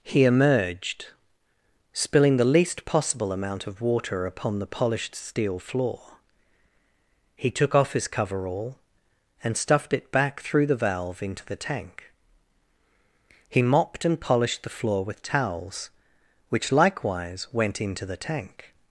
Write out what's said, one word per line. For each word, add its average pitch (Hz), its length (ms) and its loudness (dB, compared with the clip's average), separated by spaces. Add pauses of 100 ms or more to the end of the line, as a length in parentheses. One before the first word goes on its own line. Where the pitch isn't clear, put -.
He 135 220 4
emerged, 123 800 2 (840)
spilling 143 440 4
the 120 80 4
least 165 400 2
possible 120 460 -2
amount 98 360 -4
of 101 140 -10
water 117 440 -2
upon 101 340 -4
the 101 60 -4
polished - 500 -4
steel 101 420 -4
floor. - 600 -6 (1160)
He 127 160 -2
took - 220 0
off 139 200 4
his 120 140 -2
coverall 98 720 -6 (640)
and 113 140 -2
stuffed - 360 0
it - 180 -4
back 135 300 0
through 147 260 2
the 143 80 2
valve 92 480 -2
into 98 220 -8
the 101 100 -8
tank. - 560 -10 (1400)
He - 140 4
mopped 131 440 2
and 165 140 2
polished 120 440 0
the - 60 -10
floor 98 360 -2
with 101 160 -10
towels, 92 680 -4 (600)
which - 220 -2
likewise 98 800 0
went 110 280 -2
into 98 260 -4
the 92 120 -8
tank. - 560 -10 (160)